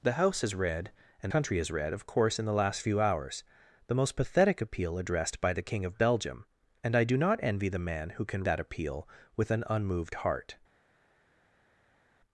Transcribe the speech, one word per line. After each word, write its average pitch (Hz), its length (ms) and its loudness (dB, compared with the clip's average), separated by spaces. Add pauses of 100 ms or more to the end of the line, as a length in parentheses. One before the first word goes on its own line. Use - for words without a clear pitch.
The 123 100 2
House 185 280 2
has 104 140 -2
read, 90 380 -2 (300)
and 98 100 -4
country 143 260 2
has 80 120 0
read, 78 220 -2
of 101 160 -8
course, 110 320 2
in 110 60 -2
the 107 120 2
last 98 240 0
few 104 180 2
hours, 85 440 -2 (420)
the 120 80 -2
most 135 220 0
pathetic 180 440 4
appeal 87 380 -2
addressed 87 420 -2
by 90 120 2
the 90 100 -2
King 101 220 -4
of 92 140 -6
Belgium, 113 460 0 (380)
and 120 140 0
I 117 80 6
do 120 120 2
not 180 240 2
envy 101 280 0
the 92 100 -2
man 82 320 -4
who - 140 -6
can 95 240 -2
that 82 160 2
appeal 73 480 -6 (280)
with 110 140 0
an 110 180 0
unmoved 95 480 0
heart. - 420 -2 (1800)